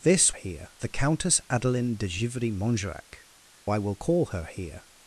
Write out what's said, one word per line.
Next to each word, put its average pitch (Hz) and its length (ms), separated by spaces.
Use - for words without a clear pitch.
This 175 300
here - 480
the 117 80
Countess 156 600
Adeline 123 460
de 104 120
Givry 117 440
Monjerac, 101 720
I 104 80
will 101 180
call 170 320
her 85 180
here. - 400